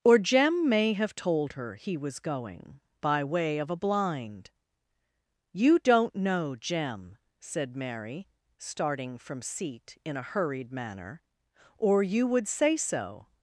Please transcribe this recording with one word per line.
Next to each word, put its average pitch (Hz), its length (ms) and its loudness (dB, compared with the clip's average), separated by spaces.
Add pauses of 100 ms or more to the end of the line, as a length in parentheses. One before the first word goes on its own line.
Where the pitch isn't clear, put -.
Or 240 140 10
Jem 294 500 4
may 220 260 4
have 208 220 -2
told 156 380 0
her 120 220 -8
he 170 220 -6
was 143 220 -8
going, 131 600 -8 (220)
by 147 220 2
way 156 360 -2
of 147 100 -4
a 175 60 -2
blind." 170 760 -4 (1000)
"You 285 280 6
don't 233 360 4
know 180 400 -2
Jem," 113 640 -6 (220)
said 135 360 -6
Mary, 127 520 -8 (300)
starting 131 600 -4
from 131 240 -10
seat - 640 -10
in 147 120 -6
a 127 60 -6
hurried 131 480 -4
manner, 113 520 -10 (540)
"or 202 260 4
you 220 240 2
would 240 200 0
say 311 300 2
so." 104 520 -6 (140)